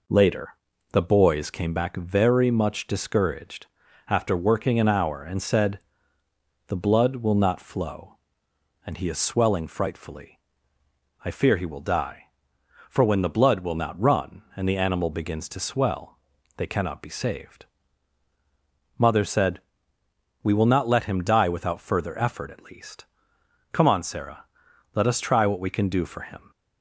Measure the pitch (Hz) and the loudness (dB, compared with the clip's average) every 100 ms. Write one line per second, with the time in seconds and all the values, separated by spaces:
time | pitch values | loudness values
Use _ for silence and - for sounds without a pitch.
0 | _ 104 98 67 64 _ _ _ _ - | _ 4 4 2 -14 _ _ _ _ -2
1 | 87 104 92 76 76 - 85 82 85 - | 2 6 6 4 -6 -6 -4 -2 -4 -6
2 | 87 98 117 127 127 113 107 - - 98 | -4 2 4 4 2 2 0 -2 -6 -6
3 | - 107 92 69 - - - _ _ _ | 0 0 0 -2 -14 -18 -20 _ _ _
4 | - 95 - 90 95 110 135 117 110 101 | -2 -2 0 0 2 2 2 2 2 2
5 | 82 69 78 95 - 113 101 98 _ _ | -2 -4 -6 -8 0 0 0 -2 _ _
6 | _ _ _ _ _ _ _ 92 101 107 | _ _ _ _ _ _ _ -2 2 4
7 | 127 131 110 101 98 90 - 95 80 - | 4 0 0 2 2 0 -8 -8 -8 -10
8 | - _ _ _ _ _ _ _ - 90 | -18 _ _ _ _ _ _ _ -12 -6
9 | 90 - - - 113 92 80 - 98 - | -6 -4 -2 2 2 0 -4 -6 -6 -6
10 | - 71 - _ _ _ _ _ _ _ | -18 -18 -18 _ _ _ _ _ _ _
11 | _ _ 90 - 139 95 87 71 87 85 | _ _ -10 0 2 2 -2 -6 -2 -2
12 | 69 - _ _ _ _ _ _ - - | -2 -12 _ _ _ _ _ _ -6 0
13 | 113 101 87 101 131 92 90 82 78 80 | 2 2 0 2 2 2 -2 -4 -4 -2
14 | 120 104 67 92 _ - 95 95 92 90 | 0 0 -2 -18 _ -4 -2 0 0 0
15 | 85 85 80 80 - - - 135 131 71 | -2 -4 -6 -8 -8 -10 -8 -2 -2 -2
16 | 80 _ _ _ _ - 85 104 90 69 | -10 _ _ _ _ -8 -4 -2 -4 -6
17 | 80 - 127 69 - - - _ _ _ | -12 -6 -6 -6 -12 -20 -20 _ _ _
18 | _ _ _ _ _ _ _ _ _ - | _ _ _ _ _ _ _ _ _ 2
19 | 117 107 101 - 95 90 _ _ _ _ | 4 4 0 0 0 -2 _ _ _ _
20 | _ _ _ _ 110 104 113 135 120 120 | _ _ _ _ 0 4 4 4 2 0
21 | - 95 90 110 90 87 90 85 - 92 | 0 -4 2 2 2 0 -4 -6 -2 -2
22 | 82 80 120 - 123 117 - 90 - - | -2 -4 -4 -4 -12 -14 -20 -20 -20 -20
23 | - _ _ _ _ _ _ - 156 95 | -20 _ _ _ _ _ _ 2 4 4
24 | - 80 69 69 - _ _ _ _ 107 | -2 -10 -12 -16 -20 _ _ _ _ 0
25 | 110 120 - 117 104 95 92 - 101 92 | 0 0 0 2 2 0 -4 -2 0 0
26 | 85 - - - _ _ _ _ | -2 -8 -14 -18 _ _ _ _